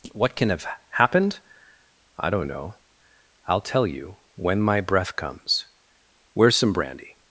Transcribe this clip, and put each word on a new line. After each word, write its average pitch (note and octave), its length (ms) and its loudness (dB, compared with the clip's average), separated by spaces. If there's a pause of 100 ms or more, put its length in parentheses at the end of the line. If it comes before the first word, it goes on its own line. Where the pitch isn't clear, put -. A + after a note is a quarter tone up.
(120)
What A#2 220 0
can A#2 140 2
have F2 160 -2 (260)
happened? F#3 480 2 (760)
I - 120 -4
don't F2+ 180 0
know. C#2 280 -10 (720)
I'll F#2 140 0
tell B2+ 260 -2
you, C#2+ 300 -10 (180)
when F#2 260 0
my G#2 200 2
breath F#2+ 340 0
comes. - 500 -6 (680)
Where's A2+ 220 6
some A2 180 2
brandy?" C2 440 -6 (120)